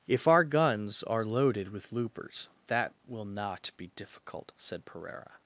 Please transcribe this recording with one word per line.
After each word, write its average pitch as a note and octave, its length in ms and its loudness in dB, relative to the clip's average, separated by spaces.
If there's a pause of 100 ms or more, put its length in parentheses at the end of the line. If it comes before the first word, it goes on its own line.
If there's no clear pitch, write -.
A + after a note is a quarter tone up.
"If B2+ 200 4
our E3 160 8
guns C#3 640 2
are A2+ 160 0
loaded A2 460 2
with G2+ 220 -10
loopers - 560 -6 (200)
that A#2 260 0 (140)
will A2+ 180 -8
not G2+ 520 -6
be F2+ 180 -12
difficult," - 640 -14
said - 280 -10
Pereira. - 460 -12 (140)